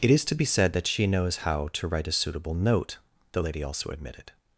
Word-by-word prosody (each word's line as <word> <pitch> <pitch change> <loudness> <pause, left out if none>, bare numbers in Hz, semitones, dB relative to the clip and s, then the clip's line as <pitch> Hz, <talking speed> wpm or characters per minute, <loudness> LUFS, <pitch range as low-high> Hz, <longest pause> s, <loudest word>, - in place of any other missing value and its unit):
"It 120 - +5
is 145 +2 +7
to - - 0
be 155 - +1
said 95 -9 +4
that 90 -1 0
she 95 +4 +2
knows 90 -2 +1
how 75 -3 -2
to - - -2
write 80 -1 -3
a - - -5
suitable 80 0 -1
note," 100 +3 +1 0.4
the 90 - 0
lady 80 -3 -4
also 70 - -5
admitted. - - -12
90 Hz, 235 wpm, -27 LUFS, 80-110 Hz, 0.4 s, is